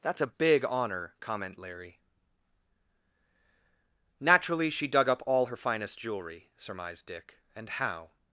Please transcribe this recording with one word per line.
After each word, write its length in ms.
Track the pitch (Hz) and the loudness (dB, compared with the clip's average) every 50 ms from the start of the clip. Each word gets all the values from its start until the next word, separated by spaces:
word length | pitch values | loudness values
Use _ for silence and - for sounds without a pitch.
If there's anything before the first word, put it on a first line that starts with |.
"That's 200 | - 160 175 - | -2 -4 0 0
a 60 | 147 | -2
big 400 | 127 _ _ 160 160 151 139 127 | -2 _ _ 4 6 6 6 4
honor," 500 | - 127 127 123 110 95 90 87 - _ _ | 2 0 0 0 0 -2 -6 -6 -10 _ _
comment 400 | - - 110 104 98 92 92 92 | -8 -6 -4 -4 -6 -8 -10 -12
Larry. 400 | 92 92 90 87 90 87 - _ _ _ _ _ _ _ _ _ _ _ _ _ _ _ _ _ _ _ _ _ _ _ _ _ _ _ _ _ _ _ _ _ _ _ _ _ _ _ _ _ _ _ _ _ | -14 -12 -12 -12 -14 -16 -18 _ _ _ _ _ _ _ _ _ _ _ _ _ _ _ _ _ _ _ _ _ _ _ _ _ _ _ _ _ _ _ _ _ _ _ _ _ _ _ _ _ _ _ _ _
"Naturally 500 | 135 160 180 175 - - 170 160 160 156 | 6 6 6 6 6 0 0 0 0 0
she 180 | 147 - 147 | 0 -2 -4
dug 220 | 139 139 139 131 127 | 2 4 4 6 6
up 120 | 127 - - | 2 0 2
all 220 | 131 131 131 127 | 2 2 2 2
her 100 | 120 123 | 2 -2
finest 420 | - - 127 113 110 107 101 - - | -4 -2 -2 -2 -2 -4 -8 -10 -8
jewelry," 520 | - 117 107 98 87 82 82 85 - _ _ | -6 -6 -4 -4 -6 -10 -14 -14 -18 _ _
surmised 480 | - - - 98 92 87 85 85 - - | -16 -12 -12 -10 -10 -10 -10 -12 -14 -12
Dick. 340 | - 90 85 - - - _ _ _ _ | -12 -12 -12 -12 -16 -20 _ _ _ _
"And 140 | 110 110 110 | -14 -12 -10
how!" 420 | - - 135 113 90 82 82 - _ _ _ _ | -4 -4 -2 -4 -4 -6 -10 -16 _ _ _ _